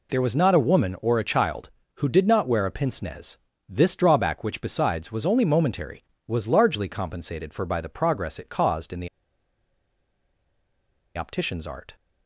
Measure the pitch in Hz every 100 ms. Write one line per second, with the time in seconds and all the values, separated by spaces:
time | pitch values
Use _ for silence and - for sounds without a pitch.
0 | _ 127 127 123 185 180 120 180 98 92
1 | 113 117 104 135 92 65 - _ _ -
2 | 143 160 190 226 135 113 95 - 135 -
3 | 87 - - - _ _ - 92 185 -
4 | 175 143 90 78 110 - 101 - 139 85
5 | 82 110 143 247 190 160 151 - 73 -
6 | _ _ - 117 104 165 233 117 98 -
7 | 90 87 - 80 78 - 87 87 80 -
8 | 165 127 82 - - - 151 80 - 87
9 | 87 _ _ _ _ _ _ _ _ _
10 | _ _ _ _ _ _ _ _ _ _
11 | _ 85 80 - 165 85 78 64 - -
12 | _ _